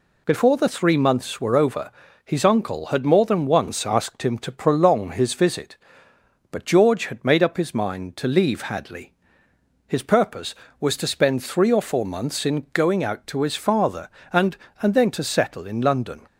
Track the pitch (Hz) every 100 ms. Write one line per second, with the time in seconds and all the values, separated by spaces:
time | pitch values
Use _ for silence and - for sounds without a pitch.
0 | _ _ - 156 247 294 302 - 170 156
1 | 135 127 - - 117 127 143 - - _
2 | - _ - 147 185 220 208 78 80 143
3 | 135 175 220 196 135 160 98 - 104 113
4 | - - 127 117 - - 160 147 180 135
5 | 92 87 127 - 175 - - - _ _
6 | _ _ _ _ _ 87 - 175 226 226
7 | - 120 123 160 170 - 165 113 101 92
8 | 92 87 127 151 175 101 - 101 71 87
9 | - _ _ _ _ _ _ _ _ 139
10 | - 220 214 - 85 - - _ 147 -
11 | 156 - 139 131 - - 214 226 - 131
12 | 98 87 135 - 143 151 - - 160 196
13 | 120 107 - 135 143 - - 220 160 85
14 | 85 - - 175 190 - - _ 208 226
15 | 226 - 151 - 120 - 92 110 131 135
16 | 113 71 -